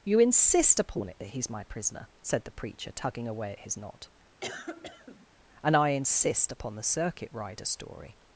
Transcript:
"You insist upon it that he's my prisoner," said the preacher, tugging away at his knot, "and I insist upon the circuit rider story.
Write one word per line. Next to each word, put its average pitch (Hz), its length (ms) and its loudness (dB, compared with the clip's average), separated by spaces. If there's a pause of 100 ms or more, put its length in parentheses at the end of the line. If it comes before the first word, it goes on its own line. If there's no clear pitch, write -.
"You 208 160 4
insist 247 600 6
upon 101 300 -2
it 87 120 -14
that 98 120 -10
he's 127 200 -6
my 104 140 -8
prisoner," - 420 -8 (160)
said - 220 -2
the - 80 -12
preacher, - 400 -10
tugging 120 340 -6
away 107 280 -6
at - 80 -18
his 104 140 -8
knot, - 300 -14 (1600)
"and 156 120 6
I 147 120 6
insist - 640 0
upon 110 240 -8
the 107 80 -8
circuit 165 480 -2
rider 104 340 -8
story. - 520 -10 (180)